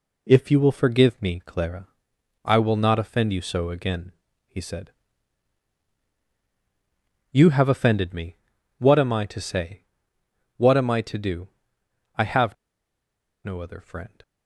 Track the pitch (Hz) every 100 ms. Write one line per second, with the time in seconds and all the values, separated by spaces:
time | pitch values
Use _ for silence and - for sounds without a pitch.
0 | _ _ - 131 - 143 143 - 135 120
1 | 127 - 98 90 - - 85 90 95 _
2 | _ _ _ _ - 113 110 107 110 113
3 | 104 120 110 95 - 90 85 87 95 87
4 | 90 _ _ _ _ 95 - 85 - _
5 | _ _ _ _ _ _ _ _ _ _
6 | _ _ _ _ _ _ _ _ _ _
7 | _ _ _ 131 175 139 135 135 123 107
8 | 90 85 82 _ _ _ _ _ 127 147
9 | 131 110 104 - - 95 85 95 _ _
10 | _ _ _ _ _ _ 123 135 127 117
11 | 110 107 101 85 92 _ _ _ _ _
12 | _ - 110 135 117 - _ _ _ _
13 | _ _ _ _ 104 90 87 90 _ 85
14 | 92 _ _ _